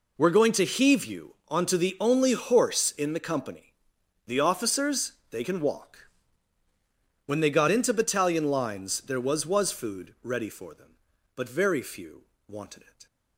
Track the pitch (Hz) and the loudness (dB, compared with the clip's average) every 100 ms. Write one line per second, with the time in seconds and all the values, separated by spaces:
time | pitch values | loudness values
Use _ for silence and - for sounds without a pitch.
0 | _ - 165 190 226 214 180 - 269 262 | _ 2 4 6 4 4 -2 4 4 4
1 | 110 92 76 _ _ 160 175 180 185 185 | 0 -12 -14 _ _ -2 0 0 0 0
2 | 214 254 262 208 - 240 120 - - - | 2 4 2 0 4 4 4 0 -4 -4
3 | 147 160 - 156 - 85 _ _ _ _ | -4 -4 -4 -6 -6 -16 _ _ _ _
4 | _ _ - 127 151 185 233 - 285 262 | _ _ -4 0 2 2 -2 -2 -2 -2
5 | - _ _ 117 123 185 143 - - - | -6 _ _ -8 -6 -2 -2 -4 -14 -20
6 | - _ _ _ _ _ _ _ _ _ | -20 _ _ _ _ _ _ _ _ _
7 | _ _ - 147 156 156 151 220 247 220 | _ _ -6 0 2 4 4 2 2 0
8 | 220 196 180 165 151 139 117 101 95 - | 0 2 2 2 0 0 -2 -6 -8 -8
9 | - 131 127 151 147 202 196 - 113 95 | -4 -4 -2 -2 0 0 0 -4 -8 -8
10 | 90 _ 113 123 107 - 87 76 71 _ | -14 _ -6 -6 -6 -10 -16 -18 -20 _
11 | _ _ _ - 120 131 196 151 101 - | _ _ _ -10 -8 -2 0 -2 -6 -14
12 | 82 73 _ _ _ 104 101 - - _ | -16 -18 _ _ _ -16 -14 -18 -20 _
13 | - _ _ | -20 _ _